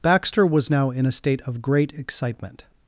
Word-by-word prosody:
Baxter 190 +4 +4
was 155 -4 +1
now 140 -3 +2
in 130 +1 -1
a 130 - +2
state 135 +1 -2
of 120 -2 -7
great 145 +3 +1
excitement. 120 -8 -8
140 Hz, 190 wpm, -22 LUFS, 130-150 Hz, -, Baxter